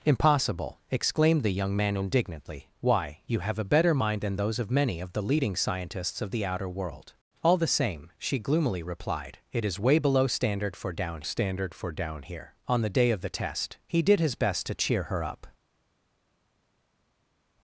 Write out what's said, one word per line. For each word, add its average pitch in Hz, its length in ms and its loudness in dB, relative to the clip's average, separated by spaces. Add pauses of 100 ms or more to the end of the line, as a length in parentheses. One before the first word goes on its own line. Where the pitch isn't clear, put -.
"Impossible!" 135 760 2 (100)
exclaimed 156 540 2
the 104 100 2
young 98 220 0
man 104 200 2
indignantly. 92 720 -2 (120)
"Why, 90 480 0
you 113 140 0
have 98 180 -2
a 98 120 -2
better 165 220 6
mind 107 280 0
than 101 140 0
those 104 220 0
of 110 140 -4
many 127 280 2
of 90 140 -8
the 107 80 0
leading 117 340 0
scientists 92 680 -4
of 98 80 -4
the 107 120 -2
outer 92 240 -2
world!" 90 460 -6 (300)
"All 175 120 6
the 165 120 0
same," 82 500 -2
she - 220 -2
gloomily 127 420 0
replied, 82 560 -4 (140)
"it 117 120 0
is 98 140 -2
way 127 220 4
below 135 260 4
standard 104 500 0
for - 160 -6
down 85 300 -4
standard 95 540 -2
for 87 180 -6
down 78 320 -6
here." 80 320 -12 (140)
On 120 140 2
the 104 140 -2
day 123 140 4
of 104 100 0
the 95 100 -4
test, - 480 -6 (100)
he 165 160 0
did 190 160 4
his 151 160 0
best 101 320 0
to 104 80 -4
cheer 104 260 0
her 82 220 -2
up. 64 240 -8 (2250)